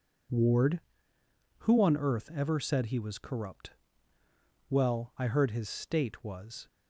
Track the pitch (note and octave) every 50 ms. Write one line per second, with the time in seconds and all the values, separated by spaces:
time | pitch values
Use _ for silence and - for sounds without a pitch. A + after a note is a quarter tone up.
0 | _ _ _ _ _ - B2 A#2 A#2 A#2+ A#2+ A#2+ B2+ D3 E3+ E3+ _ _ _ _
1 | _ _ _ _ _ _ _ _ _ _ _ _ - - A#3 A#3 G#3 F3 D3 C#3
2 | C#3+ C#3+ B2 A2 - - E3+ C#3+ C#3+ D3+ D#3+ D3 - - D3+ C3 A#2+ G#2+ B2 B2
3 | G#2 G#2+ G2+ - - - C3 A#2 G#2+ F#2+ - _ - - _ _ _ _ _ _
4 | _ _ _ _ _ _ _ _ _ _ _ _ _ _ C3+ C#3 C3 B2 A#2+ A#2
5 | A#2 - _ - C3 A#2+ A2 D3 C#3+ B2+ G#2 A#2+ A2 - - - - _ - D#3+
6 | C#3+ A2 - - - G#2+ F#2+ F#2 F#2+ A2+ - - - _ _ _ _